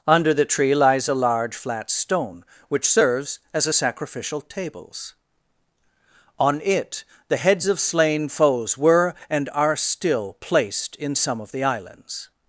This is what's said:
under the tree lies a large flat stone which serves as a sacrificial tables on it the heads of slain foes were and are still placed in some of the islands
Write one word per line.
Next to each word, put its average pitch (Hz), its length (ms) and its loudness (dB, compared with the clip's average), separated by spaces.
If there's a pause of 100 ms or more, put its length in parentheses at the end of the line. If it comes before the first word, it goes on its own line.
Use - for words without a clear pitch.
under 156 260 4
the 143 120 2
tree 139 280 0
lies 135 340 4
a 147 60 0
large 117 420 0
flat 113 360 -8
stone - 520 -4 (260)
which 143 200 0
serves 139 500 0 (140)
as 156 140 0
a 156 60 0
sacrificial 135 680 -4
tables - 760 -12 (1200)
on 143 240 0
it 185 420 -4 (240)
the 147 80 2
heads 175 300 2
of 190 140 0
slain 151 500 2
foes 127 480 2
were 165 360 4 (140)
and 143 220 -2
are 147 260 0
still 113 640 -2
placed - 560 0
in 143 180 -6
some 123 260 -2
of 107 120 -14
the 131 120 -4
islands - 680 -6 (180)